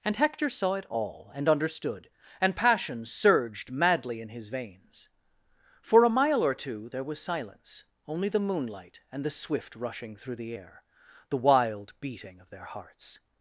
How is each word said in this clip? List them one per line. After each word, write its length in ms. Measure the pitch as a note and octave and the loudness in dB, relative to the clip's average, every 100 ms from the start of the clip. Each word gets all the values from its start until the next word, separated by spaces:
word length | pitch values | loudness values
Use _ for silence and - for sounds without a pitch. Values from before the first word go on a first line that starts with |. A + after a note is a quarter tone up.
And 120 | A3 | -4
Hector 340 | G#3 D4+ - D4+ | 2 0 2 -4
saw 260 | - F#3 | 0 0
it 100 | G3 - | -2 -4
all 420 | A2+ G2+ - G#2 | -4 -4 -8 -12
and 140 | C#3 C#3+ | 0 2
understood, 600 | D3+ D#3+ - D3+ G2 - _ - - | 4 2 -2 -4 -6 -12 _ -20 -2
and 160 | F#3+ | -2
passion 500 | F#3 A#3 A3 - A#2+ | 4 4 4 0 -6
surged 680 | A2+ - G#3 E3 A#2 G#2 - | -2 4 6 6 2 -8 -8
madly 480 | C3 F3 E3 A#2+ A2+ | 2 2 2 0 -8
in 100 | A2 | -8
his 200 | A#2 G#2 | -10 -8
veins. 600 | C3 A2+ F#2 _ - - _ _ _ _ _ _ _ | -8 -8 -14 _ -14 -14 _ _ _ _ _ _ _
For 220 | - A3+ | 6 6
a 60 | A#3 | 8
mile 340 | A#3 D4 C#4 | 4 4 4
or 120 | D3+ | 2
two 360 | C3 C#3+ A2 A#2 | 0 -6 -8 -6
there 140 | C3 | -8
was 180 | C3+ D3 | -4 -2
silence 640 | - E3 A2 - - - - _ - | -2 -4 -6 -12 -10 -10 -12 _ -8
only 200 | D#3+ G3 | -4 0
the 120 | G#3 | 0
moonlight 600 | G3+ F#3 A#2+ G2 F2+ - _ | 0 -2 -4 -8 -16 -20 _
and 120 | C3+ | -6
the 60 | C#3+ | -2
swift 460 | - - C#3 - A2+ | 0 0 -2 -4 -10
rushing 400 | A#2+ - A2+ G#2 | -10 -8 -12 -12
through 200 | C3 A#2 | -10 -8
the 180 | A2+ | -8
air, 320 | A2+ F2+ - _ _ _ - _ | -10 -14 -20 _ _ _ -20 _
the 80 | C3+ | 2
wild 560 | C3 C3 A#2+ G#2 G2+ - | 6 6 6 -2 -12 -12
beating 400 | C#3+ A2 G2+ F2+ | -10 -10 -14 -18
of 120 | F#2 | -18
their 140 | F#2+ | -16
hearts. 540 | F2+ G#2 - - - - _ _ | -12 -12 -14 -10 -10 -10 _ _